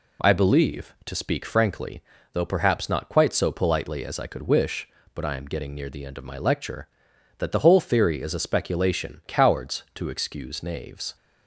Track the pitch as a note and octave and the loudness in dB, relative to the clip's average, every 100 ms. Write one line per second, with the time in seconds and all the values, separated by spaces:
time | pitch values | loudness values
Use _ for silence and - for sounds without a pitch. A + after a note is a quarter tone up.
0 | _ _ G2 F#2 F#2+ C#3 B2+ - - _ | _ _ 4 6 6 6 4 -2 -14 _
1 | - - - E2 - A2+ A2 - G1+ G#1 | -10 -10 -4 -4 0 2 2 -2 -10 -10
2 | _ _ _ F2 F2 F2+ G2 F2+ - F2 | _ _ _ -4 -2 2 2 2 -2 -4
3 | - D3+ D#3 - E2 D2+ F2 D#2+ - D2 | 2 2 4 2 0 2 2 2 -2 -6
4 | B1+ C#2 - - D2 D3 - - - _ | -6 -8 -10 -10 0 2 2 -4 -12 _
5 | _ - D#2 C2+ C#2 D2+ C#2+ C#2+ C#2 C#2 | _ -6 -4 -6 -6 -6 -6 -8 -8 -8
6 | C#2 C2+ C2 C2+ F#2 C#3+ - - - _ | -10 -10 -12 -4 -2 -2 -4 -10 -14 _
7 | _ _ _ _ E2 G2+ D#3+ F#3 - A#2 | _ _ _ _ -2 4 6 6 4 4
8 | G2 D2 D#2 E2 - - - F2 F#2 F2 | 4 2 -4 -6 -2 -2 0 0 2 0
9 | - D2+ - - C3 D2 B1+ - - - | -6 -12 -6 4 4 4 -4 -10 -12 -8
10 | D2 C#2+ - D2+ C2 - F2 D2+ - G2 | -8 -6 -8 -8 -10 -8 -6 -6 -10 -10
11 | - - _ _ | -12 -12 _ _